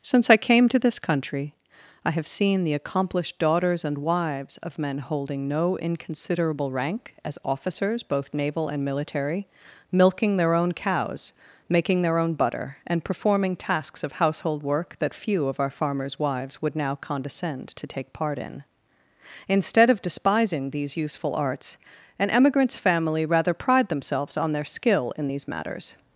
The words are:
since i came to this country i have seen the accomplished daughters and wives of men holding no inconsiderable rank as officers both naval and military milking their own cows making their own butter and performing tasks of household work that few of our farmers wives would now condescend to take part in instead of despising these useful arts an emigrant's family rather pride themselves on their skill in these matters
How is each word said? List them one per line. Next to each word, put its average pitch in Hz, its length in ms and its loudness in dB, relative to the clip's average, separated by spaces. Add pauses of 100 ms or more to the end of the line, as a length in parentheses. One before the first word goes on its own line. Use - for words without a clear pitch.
since 247 280 4
i 220 60 10
came 240 320 6
to 262 100 4
this 233 180 2
country 143 560 -2 (500)
i 165 60 0
have 156 180 -2
seen 196 360 2
the 156 100 0
accomplished 180 640 -2
daughters 175 480 2
and 147 140 -2
wives 151 640 -2
of - 160 -10
men 139 180 -2
holding 139 500 -4
no 165 300 0
inconsiderable 160 960 -2
rank 139 420 -4 (100)
as 147 220 -6
officers 196 560 -2
both - 320 -4
naval 151 340 -2
and 147 160 -4
military 143 640 -4 (440)
milking 190 460 4
their 165 180 4
own 175 160 2
cows - 600 -2 (360)
making 180 320 2
their 165 160 2
own 165 160 0
butter 135 440 -2 (100)
and 170 160 0
performing 196 520 0
tasks - 480 -4
of 147 100 -8
household 156 500 0
work 147 340 -2
that 147 160 -2
few 175 340 -2
of 135 120 -4
our 139 120 0
farmers 139 460 -2
wives 135 460 -4
would 151 120 -2
now 143 200 -2
condescend 139 800 -6
to - 100 -8
take - 280 -8
part 151 260 -4
in - 240 -10 (840)
instead 202 400 6
of 233 120 2
despising 180 680 0
these 143 260 -4
useful 151 400 -4
arts 139 420 -2 (420)
an 202 100 0
emigrant's 262 480 4
family 160 480 0
rather 165 280 2
pride 254 360 2
themselves 143 480 -2
on 156 160 0
their 147 120 -2
skill 147 520 0
in 147 100 -2
these 139 220 -4
matters - 500 -6 (180)